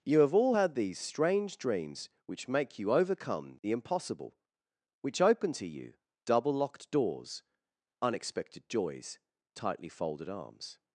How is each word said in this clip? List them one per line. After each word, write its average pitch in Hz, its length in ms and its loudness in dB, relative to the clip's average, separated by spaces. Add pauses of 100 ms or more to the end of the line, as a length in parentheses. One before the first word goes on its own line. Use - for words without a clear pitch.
"You 147 160 6
have 143 140 8
all 240 220 6
had 185 240 2
these 101 240 -2
strange 190 580 -2
dreams 82 540 -4 (160)
which - 220 -10
make 135 300 -2
you 104 140 0
overcome 120 680 0
the 104 100 0
impossible, 113 640 -4 (680)
which 135 220 0
open 202 320 4
to 101 120 -8
you 65 280 -12 (320)
double 120 260 4
locked 139 380 -4
doors, 80 520 -2 (600)
unexpected - 680 -4
joys, 80 500 -4 (360)
tightly 92 340 -6
folded 78 400 -6
arms? 65 520 -12 (140)